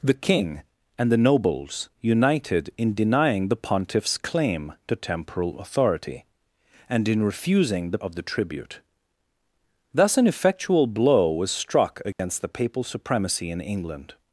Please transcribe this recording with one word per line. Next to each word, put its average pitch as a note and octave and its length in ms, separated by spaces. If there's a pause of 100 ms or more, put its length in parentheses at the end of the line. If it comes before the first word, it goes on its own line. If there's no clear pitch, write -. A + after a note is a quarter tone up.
The C3+ 120
king F2+ 480 (340)
and A#2+ 140
the A#2 60
nobles G2+ 720 (120)
united A2+ 760
in A2+ 160
denying A2 540
the A2+ 80
pontiff's - 600
claim F2 580 (120)
to - 80
temporal F2 640
authority, F2 640 (640)
and A2+ 200
in A2 160
refusing G2+ 680
the F#2+ 120
of F2 140
the F2 80
tribute. - 560 (1120)
Thus G3 240
an B3 80
effectual F3+ 600
blow A2 440
was F2 200
struck - 520
against F#2 380
the F#2+ 60
papal B2 340
supremacy F#2+ 720
in E2+ 80
England. E2 560 (160)